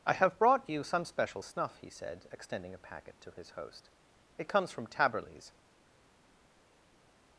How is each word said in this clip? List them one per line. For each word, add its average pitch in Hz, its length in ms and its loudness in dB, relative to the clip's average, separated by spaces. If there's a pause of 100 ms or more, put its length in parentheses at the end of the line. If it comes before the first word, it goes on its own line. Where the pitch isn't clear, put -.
"I - 100 4
have 185 260 4
brought 262 280 6
you 151 160 -2
some 175 240 0
special - 380 -2
snuff," - 380 -6
he 90 120 -16
said, - 400 -10
extending 92 440 -10
a 90 100 -16
packet - 380 -16
to - 100 -16
his 87 200 -16
host. - 360 -14 (500)
"It 160 120 -6
comes 190 200 2
from 117 180 -10
Taberley's." 110 680 0 (1800)